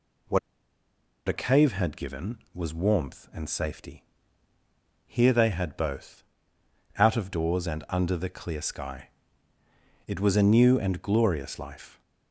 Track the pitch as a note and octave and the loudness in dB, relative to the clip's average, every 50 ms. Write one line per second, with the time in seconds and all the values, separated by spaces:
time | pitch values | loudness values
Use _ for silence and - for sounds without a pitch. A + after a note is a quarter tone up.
0 | _ _ _ _ _ _ G2+ F#2+ _ _ _ _ _ _ _ _ _ _ _ _ | _ _ _ _ _ _ 0 0 _ _ _ _ _ _ _ _ _ _ _ _
1 | _ _ _ _ _ G2 F2+ - - - C3 D3 D3+ C#3 F#2+ F#2+ F#2+ D#2+ D2 - | _ _ _ _ _ -6 -6 -4 -2 2 4 4 4 4 2 0 -2 -2 -2 -6
2 | D#2 C2+ C2 C2+ D#2+ G2+ B2 - _ _ _ F2 E2+ D#2 D#2 E2 F2+ G#2 G#2+ F2 | -8 -8 -8 -8 -8 -8 -8 -10 _ _ _ -6 -6 -4 -4 -2 0 2 2 2
3 | D2 C2 - - - _ - E2+ D#2+ D2+ - - E2+ D2+ D2+ - - D#2 D2 D2+ | 0 -4 -10 -16 -20 _ -10 -10 -8 -8 -6 -6 -6 -6 -6 -10 -16 -18 -18 -18
4 | _ _ _ _ _ _ _ _ _ _ _ _ _ _ _ _ _ _ _ _ | _ _ _ _ _ _ _ _ _ _ _ _ _ _ _ _ _ _ _ _
5 | _ _ - - A#2+ B2+ A#2+ A#2+ A2+ A2 F#2 F2 F2+ D#2 - - D#2+ D2 C#2 C2 | _ _ 0 2 2 4 4 4 2 2 0 -2 -4 -6 -2 -4 -4 -4 -4 -8
6 | - - - _ _ _ _ _ _ _ _ _ _ _ _ _ _ _ _ - | -12 -20 -20 _ _ _ _ _ _ _ _ _ _ _ _ _ _ _ _ 2
7 | G#2 A2+ - A#2+ F#2+ F#2 F#2 E2+ D#2+ E2 F2 F2+ E2+ F2 D#2 D#2 - - F#2 F#2 | 2 2 2 0 -6 -4 -4 -2 0 0 0 -2 -2 -4 -4 -6 -6 -4 0 0
8 | F#2 E2+ F#2 E2 F2 F2+ _ - - F2+ D#2+ D2+ - - - - C#2+ C#2 C2+ C2 | 0 0 0 -2 -4 -8 _ -10 -8 -6 -6 -6 -6 -8 -8 -8 -10 -10 -10 -12
9 | - _ _ _ _ _ _ _ _ _ _ _ _ _ _ _ _ _ _ _ | -16 _ _ _ _ _ _ _ _ _ _ _ _ _ _ _ _ _ _ _
10 | _ - G2+ F2 G2 G#2 F#2 G#2 G2+ G2+ A2 A#2 B2 B2 B2+ - - G2 F2+ E2+ | _ -8 -4 0 2 2 4 4 4 6 6 6 6 6 4 4 0 -2 -2 -4
11 | - - G#2 A2+ A#2 G2+ E2+ D2 C2+ - - - C#2+ C#2 C#2+ - - - - _ | -2 0 2 2 2 2 0 -2 -4 -8 -10 -12 -12 -12 -12 -18 -20 -20 -20 _
12 | _ _ _ _ _ _ | _ _ _ _ _ _